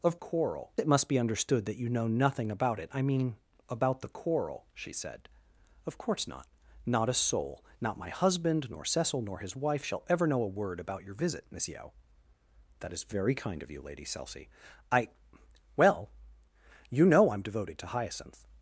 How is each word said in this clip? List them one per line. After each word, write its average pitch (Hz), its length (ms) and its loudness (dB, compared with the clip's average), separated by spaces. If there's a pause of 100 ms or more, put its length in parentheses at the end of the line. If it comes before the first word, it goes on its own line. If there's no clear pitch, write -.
'Of 170 140 2
quarrel 110 640 -4
it 185 80 0
must 143 220 4
be 135 100 2
understood 113 480 0
that 107 100 -4
you 120 140 -4
know 117 160 0
nothing 117 440 2
about 113 280 0
it - 140 -10
I 135 100 -2
mean 131 340 0 (320)
about 131 320 0
the 123 80 -10
quarrel,' 113 640 -4
she - 180 -12
said. - 380 -12 (560)
'Of - 140 -8
course - 280 -2
not. 67 200 -12 (400)
Not 117 240 2
a 127 80 0
soul, 69 440 -2 (180)
not 113 180 -4
my 87 100 -10
husband, 165 640 2
nor 80 120 -10
Cecil, 160 380 0
nor 98 180 -6
his 92 160 -10
wife 143 300 -2
shall - 240 -6
ever 175 180 2
know 131 160 2
a 98 140 -2
word 92 240 -4
about 95 240 -8
your 98 100 -12
visit, 160 360 -4
Miss - 180 -8
Yeo.' - 240 -14 (880)
'That 90 160 -8
is - 80 -8
very 104 320 0
kind 92 260 -6
of 73 100 -12
you, 69 120 -12
Lady 71 220 -12
Selsey. - 440 -12 (420)
I 123 180 2 (680)
well, 143 320 6 (800)
you 139 160 6
know 185 260 10
I'm 101 120 -2
devoted 98 360 -4
to 95 80 -12
Hyacinth. - 600 -6 (160)